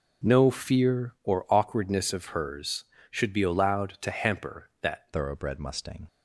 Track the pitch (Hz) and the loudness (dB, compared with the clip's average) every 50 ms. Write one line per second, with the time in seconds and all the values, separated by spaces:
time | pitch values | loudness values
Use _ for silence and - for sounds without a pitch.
0 | _ _ _ _ - 107 123 131 135 131 127 - - - 135 127 127 127 127 123 | _ _ _ _ 2 6 6 8 8 6 4 0 -2 0 2 4 4 2 2 0
1 | 123 120 - _ _ - 95 92 - - 104 104 104 - - 113 98 92 98 98 | -4 -6 -10 _ _ 0 0 0 2 4 4 4 4 2 -2 -4 0 0 0 0
2 | 92 - - 90 - - - 87 78 69 71 71 71 - - - - _ _ _ | 0 -2 -6 -6 -8 -6 -6 -4 -4 -4 -8 -10 -8 -8 -10 -10 -12 _ _ _
3 | - _ - - 123 107 98 104 98 90 85 95 98 98 101 101 101 92 - _ | -20 _ -4 -2 -2 0 0 0 0 2 2 2 2 2 2 0 -4 -6 -8 _
4 | - - - - - 113 98 - - 71 - - - _ _ _ - 82 76 - | -8 -8 -6 0 0 0 0 0 -6 -12 -12 -12 -18 _ _ _ -4 -4 -4 -6
5 | _ _ - 80 71 69 71 - - 71 67 73 73 67 65 - - - - - | _ _ -6 -4 -4 -4 -6 -6 -6 -8 -6 -6 -8 -8 -8 -10 -10 -10 -14 -14
6 | - - _ _ | -16 -18 _ _